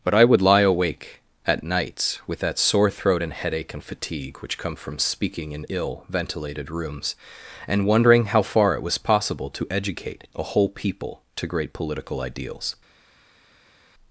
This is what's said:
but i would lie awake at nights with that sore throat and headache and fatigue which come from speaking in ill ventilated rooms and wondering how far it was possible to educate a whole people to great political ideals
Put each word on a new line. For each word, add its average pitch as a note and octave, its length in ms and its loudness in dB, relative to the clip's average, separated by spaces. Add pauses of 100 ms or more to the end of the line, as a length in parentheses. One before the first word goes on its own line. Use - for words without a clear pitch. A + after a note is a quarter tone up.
but F#2 100 2
i A2 120 10
would A#2+ 160 6
lie G2 200 8
awake F2+ 600 0 (240)
at - 180 0
nights - 640 -4
with E2+ 120 -6
that E2 180 -2
sore G#2 320 2
throat F#2 340 0
and E2 120 -4
headache - 400 -4
and D2 100 -10
fatigue C#2 540 -8
which - 200 -8
come E2 180 -6
from D2+ 240 -10
speaking - 520 -4
in D2+ 160 -8
ill E2+ 420 -4
ventilated D2+ 640 -6
rooms D#2 440 -6 (520)
and G2 200 2
wondering A#2 380 4
how G#2+ 160 2
far G2+ 340 4
it A#1 80 -6
was E2+ 140 -4
possible G#2 520 0
to - 200 -6
educate - 560 -6 (100)
a - 80 -4
whole G2+ 260 4
people - 520 -6 (140)
to - 120 -4
great D#2 260 -4
political D2+ 480 -4
ideals C2 540 -8 (1400)